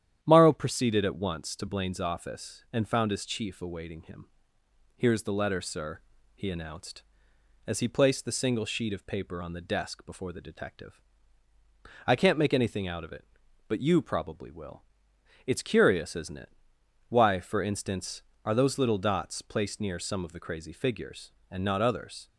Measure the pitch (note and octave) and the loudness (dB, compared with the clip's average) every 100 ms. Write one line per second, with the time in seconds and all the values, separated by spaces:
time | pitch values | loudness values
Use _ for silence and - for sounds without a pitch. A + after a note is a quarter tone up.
0 | _ _ - D#3+ D#3+ C#3 B2 - B2 G#2+ | _ _ 8 10 10 6 -4 0 2 4
1 | G2 C#2 F#2+ D#2+ - - G#2 G2+ F#2 F#2 | 2 0 -2 -2 -8 -8 -6 -2 -4 -2
2 | F2 E2+ - - - - _ A#2+ G#2+ A#2 | -4 -4 -8 -10 -14 -18 _ -4 0 0
3 | A2 G2 - - G#2 - F2+ E2+ E2 D#2+ | 2 -2 -4 -6 -8 -8 -10 -8 -10 -14
4 | - - - _ _ _ _ _ _ _ | -16 -20 -20 _ _ _ _ _ _ _
5 | A#2+ A2 - G2+ G2+ F#2 - F2 D#2 D#2+ | 2 2 0 -2 0 -2 -4 -8 -8 -10
6 | _ _ _ _ G2+ E2+ D#2 D#2+ - - | _ _ _ _ -6 -6 -8 -12 -14 -18
7 | _ _ _ _ _ _ - A2 A#2+ - | _ _ _ _ _ _ -6 -4 -2 2
8 | C3+ C3 - - B2+ A#2+ G#2+ - A2+ F#2+ | 2 2 -6 -2 0 0 -2 -4 -4 -4
9 | - G#2 F#2 F2 F2 E2+ F2 G2 - - | -6 -8 -6 -8 -8 -10 -4 -4 -4 -12
10 | - - F#2 E2 D#2+ - C2+ - - _ | -16 -10 -10 -10 -16 -14 -14 -14 -20 _
11 | _ _ _ _ _ _ _ _ - - | _ _ _ _ _ _ _ _ -20 -8
12 | - B2+ F#3+ D3+ D3 C3+ A2+ G#2+ F#2 E2+ | 0 4 4 4 2 4 2 0 -4 -6
13 | E2 D2+ _ _ _ _ _ A2 C#3+ F3 | -10 -14 _ _ _ _ _ 0 4 2
14 | - F2 E2 D#2 B1+ E2 C#2+ - _ _ | 2 -4 -4 -12 -14 -14 -14 -16 _ _
15 | _ _ _ _ - B2 - A3 F3 F2+ | _ _ _ _ -4 -4 2 6 6 6
16 | - E2+ D#2 C#2+ G#1 _ _ _ _ _ | -2 -8 -8 -12 -16 _ _ _ _ _
17 | _ A#2 A2 F#2 - G#2+ F#2+ G2+ - F#2 | _ 6 6 4 -2 -2 0 -2 -4 -6
18 | - - _ _ G#2+ A2 C#3 C3 B2 G#2 | -6 -14 _ _ -2 2 2 2 2 2
19 | G#2 F#2 - - - A2+ G#2 - G#2 F2 | 2 0 -4 -12 -6 -4 -4 -4 -6 -4
20 | - G2 E2+ E2+ - E2 D#2+ - C3 G2 | -6 -6 -6 -10 -8 -8 -10 -4 -4 -2
21 | C2 - - _ _ F#2+ G2+ G2 A#2 G2 | -10 -14 -20 _ _ -4 0 2 2 0
22 | - - - | -8 -16 -18